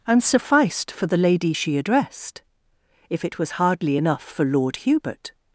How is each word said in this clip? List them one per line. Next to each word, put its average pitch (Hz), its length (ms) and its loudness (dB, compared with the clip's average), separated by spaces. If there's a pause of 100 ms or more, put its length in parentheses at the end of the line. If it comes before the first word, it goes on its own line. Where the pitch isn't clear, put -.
and 240 160 4
sufficed - 680 2
for - 160 -4
the 175 100 0
lady 175 360 2
she 151 260 -2
addressed, - 640 -2 (680)
if - 160 -4
it - 140 -6
was 165 140 -4
hardly 175 440 0
enough 151 280 0
for - 220 -4
Lord 135 320 0
Hubert. - 560 -2 (220)